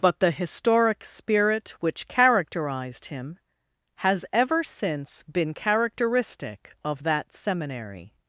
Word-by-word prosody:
But 180 -2 +4
the 185 -2 +5
historic 225 +6 +2
spirit 215 0 +1
which 165 -1 -3
characterized 155 - +2
him 145 +3 -10 0.6
has 190 -1 +1
ever 260 +9 +3
since 145 - -5
been 160 -2 -1
characteristic 230 - -1
of 150 -2 -4
that 155 -2 -1
seminary. 120 - -6
175 Hz, 110 wpm, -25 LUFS, 145-220 Hz, 0.6 s, the